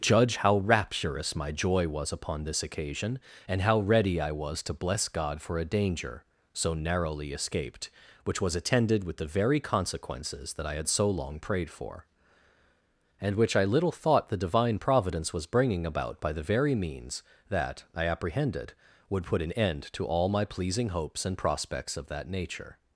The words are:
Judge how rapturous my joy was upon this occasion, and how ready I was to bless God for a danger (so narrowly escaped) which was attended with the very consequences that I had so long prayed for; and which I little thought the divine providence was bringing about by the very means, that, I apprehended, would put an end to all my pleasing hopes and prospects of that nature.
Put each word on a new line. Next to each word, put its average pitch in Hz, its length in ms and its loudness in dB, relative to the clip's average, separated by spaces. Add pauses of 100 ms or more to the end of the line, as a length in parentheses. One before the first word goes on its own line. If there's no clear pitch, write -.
Judge 117 360 4
how 104 200 6
rapturous 95 760 0
my 76 160 -2
joy 90 360 2
was 73 240 -4
upon 76 320 -6
this 78 200 -2
occasion, 80 560 -4 (280)
and 92 140 0
how 110 180 6
ready 98 400 4
I 76 120 -2
was 76 320 -4
to - 100 -6
bless 92 340 0
God 76 360 -4
for 82 160 -2
a 82 60 -2
danger 87 580 -2 (320)
(so - 180 0
narrowly 78 600 -2
escaped) - 580 -6 (340)
which - 160 -2
was 90 140 0
attended 110 480 2
with 85 140 -6
the 80 100 -4
very 104 320 2
consequences - 920 -4
that 76 120 -6
I 73 80 -2
had 78 160 -2
so 104 180 4
long 78 320 -2
prayed 90 300 -2
for; - 380 -12 (1120)
and 101 160 0
which 110 200 4
I 101 80 6
little 147 280 4
thought - 380 2
the 104 80 0
divine 107 420 2
providence 92 540 2
was 80 120 -4
bringing 117 400 2
about 71 340 -4
by 76 140 -2
the 80 80 -4
very 127 320 0
means, 73 480 -4 (280)
that, 71 340 -2 (100)
I 82 140 0
apprehended, 85 680 -2 (340)
would 95 180 0
put 90 180 0
an 80 80 -2
end 87 420 0
to 90 140 -4
all 87 220 2
my 104 160 2
pleasing 95 440 -2
hopes 85 380 -4
and 92 100 -2
prospects - 580 -2
of 80 120 -8
that 73 200 -8
nature. - 520 -8 (160)